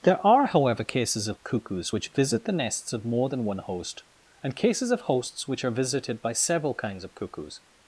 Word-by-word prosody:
There 185 +2 +5
are, 255 +6 +8
however, 130 - +3
cases 110 -2 0
of 105 - -7
cuckoos 100 -8 -4
which 110 - -3
visit 135 -5 +1
the 215 - -1
nests 170 -6 -2
of 115 -1 -5
more 120 +3 +1
than 130 -4 -3
one 100 -2 -3
host, 90 -3 -8 0.4
and 135 -2 -4
cases 240 +3 +2
of 245 - +2
hosts 130 -1 -2
which 130 0 -3
are 125 - +1
visited 130 -1 -2
by 115 0 -2
several 150 +3 +2
kinds 100 -5 -7
of 95 - -14
cuckoos. 75 - -11
125 Hz, 205 wpm, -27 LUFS, 110-140 Hz, 0.4 s, are